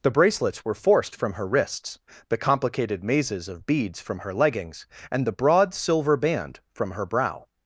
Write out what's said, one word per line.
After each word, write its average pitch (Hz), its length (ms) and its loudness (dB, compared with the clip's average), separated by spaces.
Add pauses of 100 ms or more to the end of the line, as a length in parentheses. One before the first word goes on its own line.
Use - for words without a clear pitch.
The 139 80 4
bracelets 143 540 2
were 110 80 -2
forced - 420 2
from 107 180 -4
her 95 140 -6
wrists, - 520 -2 (300)
the 113 80 0
complicated 120 640 0
mazes 110 440 -2
of 90 180 -12
beads 123 360 -2
from 95 180 -6
her 95 140 -8
leggings, 104 540 0 (240)
and 131 160 0
the 113 40 0
broad 175 420 4
silver 151 440 0
band 117 420 -4 (140)
from 98 180 -4
her 95 140 -4
brow. 107 420 -2 (180)